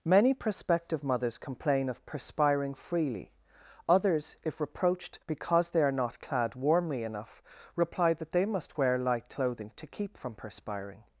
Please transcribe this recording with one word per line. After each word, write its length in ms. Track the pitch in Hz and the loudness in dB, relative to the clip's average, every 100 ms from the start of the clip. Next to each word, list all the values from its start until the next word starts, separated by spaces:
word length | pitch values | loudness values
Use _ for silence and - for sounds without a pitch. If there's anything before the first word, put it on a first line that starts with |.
Many 300 | 160 190 240 | 6 6 6
prospective 680 | 262 226 - - 170 - 151 | 2 0 0 2 0 0 -4
mothers 340 | 139 123 120 - | 0 0 0 -2
complain 500 | - 127 151 135 135 | -6 -4 0 0 0
of 160 | 120 - | -6 -10
perspiring 680 | 147 - - 147 143 139 | -6 -4 2 2 2 -2
freely; 600 | 139 - 175 151 107 - _ _ - - - - | -8 -4 -2 0 -4 -10 _ _ -20 -20 -10 2
others, 480 | 185 196 156 - - | 2 4 0 -2 -6
if 160 | 160 - | -8 -4
reproached 600 | 151 - 180 180 - - - | -6 0 0 0 -8 -14 -8
because 420 | 156 - 170 175 | -8 2 2 4
they 140 | 170 | 2
are 80 | 143 | 2
not 280 | 135 120 - | 2 -2 -6
clad 360 | - 135 117 | -4 -2 -2
warmly 480 | 127 139 170 170 131 | -2 2 2 0 -4
enough, 400 | 113 107 113 - _ - - | -4 -6 -10 -18 _ -20 -10
reply 400 | - 165 - 170 | -2 -2 2 2
that 160 | 160 160 | 2 0
they 160 | 175 202 | 0 0
must 320 | 202 - - | -2 -4 0
wear 180 | 131 127 | 2 2
light 320 | 127 120 - | 2 0 -4
clothing 420 | - 131 120 107 | -2 -2 -2 -10
to 100 | - | -10
keep 320 | 147 - 202 - | -12 -6 -8 -6
from 160 | 127 | -10
perspiring. 680 | 110 107 - - 101 101 95 - _ | -8 -8 -8 -6 -6 -6 -12 -20 _